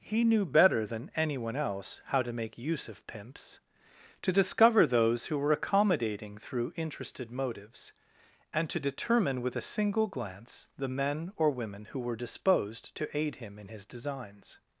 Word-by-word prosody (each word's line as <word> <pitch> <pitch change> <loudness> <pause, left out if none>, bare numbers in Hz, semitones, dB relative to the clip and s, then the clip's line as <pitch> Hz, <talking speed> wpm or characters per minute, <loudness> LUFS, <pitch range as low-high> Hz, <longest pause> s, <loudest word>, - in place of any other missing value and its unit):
He 220 +2 0
knew 225 -3 +4
better 155 -9 +6
than 115 +5 -7
anyone 135 -7 -1
else 100 -10 -3
how 135 - +2
to 120 -1 -6
make 115 -1 -6
use 145 +2 -3
of 105 - -14
pimps, 110 +3 -9 0.6
to - - +2
discover 210 +3 +6
those 120 -3 +2
who 150 - -1
were 145 +2 +1
accommodating 135 - +1
through 120 +2 -4
interested 150 -6 -4
motives, 120 -4 -6 0.6
and 155 0 0
to - - +2
determine 140 - +1
with 125 0 -3
a - - -2
single 210 +1 +3
glance 115 - -8
the 135 -1 -3
men 145 +6 -2
or 155 -1 +4
women 110 -6 -6
who 135 - -5
were 120 -1 -3
disposed 115 - 0
to 150 - -5
aid 150 0 -1
him 105 -5 -12
in 105 -2 -14
his 105 -3 -11
designs. 120 -4 -9
130 Hz, 165 wpm, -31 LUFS, 115-160 Hz, 0.6 s, better